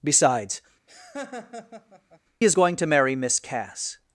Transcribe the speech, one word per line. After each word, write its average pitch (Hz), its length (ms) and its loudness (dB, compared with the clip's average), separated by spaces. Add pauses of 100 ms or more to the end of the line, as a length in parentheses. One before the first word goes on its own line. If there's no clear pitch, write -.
Besides, 127 580 0 (1800)
is 208 100 4
going 175 240 2
to 170 100 -2
marry 135 300 2
Miss 127 240 -4
Cass." - 580 -10 (180)